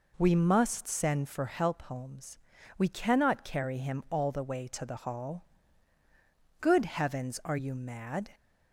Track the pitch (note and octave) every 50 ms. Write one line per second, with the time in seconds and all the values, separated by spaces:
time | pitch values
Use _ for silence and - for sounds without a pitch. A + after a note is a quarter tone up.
0 | _ _ _ - F3 F3+ E3+ E3+ E3+ F3 F#3 A3 A#3+ - - - - - - -
1 | - D#3 D3 C#3+ C#3 - - - C3+ B2+ - - E3+ E3+ E3+ - - - C3 B2+
2 | B2+ C3 C3+ C3+ - - - - _ _ _ - - - - - F#3+ F3+ - -
3 | - G#3+ B3 C4+ D4 C#4 G#3 - - - - D3 C3 C3 C3 B2+ C3 C#3 C3+ C#3
4 | - - E3+ D#3 C#3+ C#3+ C3+ C#3+ C3+ C3+ C3 B2+ B2+ B2 - - C3 A#2+ B2 -
5 | - C3+ A#2+ A#2+ B2 C3+ E3 F3 - _ _ _ _ _ _ _ _ _ _ _
6 | _ _ _ _ _ _ _ _ _ _ _ _ - D#4 F4+ F4 G#3+ E3 - -
7 | D#3 C#3 C#3 C3+ B2+ B2+ B2 - - - D3 C#3+ C3+ C3+ C3 B2+ B2+ B2 A#2+ A#2
8 | A2+ A#2 C3+ F#3 G#3+ - - _ _ _ _ _ _ _